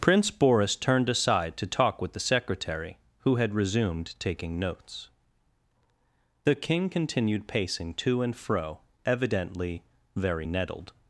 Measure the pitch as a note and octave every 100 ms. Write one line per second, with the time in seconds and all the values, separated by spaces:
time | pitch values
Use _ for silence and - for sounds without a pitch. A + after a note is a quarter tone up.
0 | - G3 G3+ - C#3 A#2 G2+ - - C3
1 | B2 A#2+ - G2+ E2 - G2 - A#2+ -
2 | F#2 G2+ - B2+ - F2+ - D#2+ E2+ -
3 | _ _ C3+ A#2+ A2+ G#2 G2 A2 G#2+ E2
4 | E2 - G2+ E2 E2 E2+ F#2 E2 - -
5 | - _ _ _ _ _ _ _ _ _
6 | _ _ _ _ - C#3+ - E3 F#3 F3
7 | D#3+ - A2 G#2 - A2+ F2+ - E2 E2
8 | B2+ B2 B2 A#2 - G2+ D#2 - _ _
9 | - B2 B2+ G2+ F2+ F2+ F2+ E2+ _ _
10 | _ - F#2 E2 D#2 F2+ F2 E2 F2 _